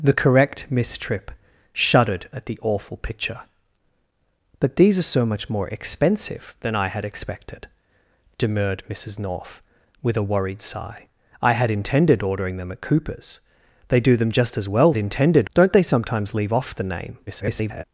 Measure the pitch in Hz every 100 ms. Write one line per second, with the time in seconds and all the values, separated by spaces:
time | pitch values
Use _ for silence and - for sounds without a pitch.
0 | 143 131 143 127 135 - - 123 117 -
1 | - 104 - - _ _ _ - - 131
2 | 117 90 - 123 - 110 113 101 - 104
3 | - 107 - 117 - _ _ _ _ _
4 | _ _ _ _ _ _ 131 - 196 190
5 | 165 135 117 104 - 107 90 107 - -
6 | 156 208 - - - - 117 110 95 104
7 | 104 - - 95 - - - _ _ _
8 | _ _ _ - 117 104 98 95 - 101
9 | - 104 98 90 - - _ _ _ _
10 | 123 110 101 101 95 98 - - - 110
11 | _ _ _ - 120 113 123 104 101 139
12 | 165 110 98 95 92 92 90 92 - 151
13 | - - - - _ _ _ _ _ 127
14 | 127 120 113 117 117 - 101 107 165 120
15 | 101 - 143 156 104 - 190 202 175 120
16 | - 113 101 110 104 113 - - 98 87
17 | 90 - - - - - 107 107 82